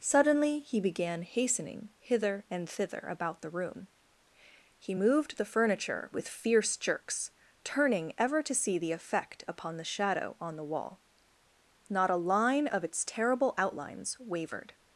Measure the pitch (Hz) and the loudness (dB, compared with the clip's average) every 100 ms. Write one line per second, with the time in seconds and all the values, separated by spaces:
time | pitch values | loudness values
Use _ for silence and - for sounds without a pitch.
0 | - 285 294 294 294 294 285 220 185 170 | 6 6 8 6 4 0 -2 0 0 0
1 | 170 170 175 233 247 - 160 - 214 _ | -2 -2 -2 0 0 0 -4 -10 -14 _
2 | - 240 214 196 - 180 170 - 196 - | -2 0 0 -2 -6 -6 -6 -4 -4 -4
3 | - 165 170 - 160 175 180 - 190 _ | -8 -4 -4 -4 -8 -6 -6 -8 -16 _
4 | _ _ _ _ - - _ _ - 185 | _ _ _ _ -20 -20 _ _ -6 2
5 | 208 294 294 - 202 220 226 190 - 82 | 4 4 0 -6 -2 2 2 2 -2 -6
6 | - - - - 226 226 208 - - 151 | -4 -8 -8 -6 4 4 4 -4 -2 -2
7 | - - - _ _ _ - - 285 196 | -4 -8 -8 _ _ _ -4 2 2 2
8 | 160 - 247 311 294 262 - 180 165 165 | -2 0 2 2 0 0 0 0 0 -4
9 | - 202 - - - 180 165 165 160 - | -2 -2 -2 -14 -12 -8 -8 -6 -6 -2
10 | 202 170 - - 170 156 151 151 - 190 | 0 0 -2 -6 -8 -8 -4 -4 -6 -12
11 | _ _ _ _ _ _ _ _ _ 196 | _ _ _ _ _ _ _ _ _ 2
12 | 185 180 175 202 240 277 294 196 165 - | 4 4 4 4 4 4 2 0 -2 -4
13 | - - 233 254 262 - 190 - 143 - | -6 0 2 4 2 2 -2 -2 -10 -10
14 | - - 240 170 160 98 - - _ | -10 -10 -4 -4 -4 -8 -10 -20 _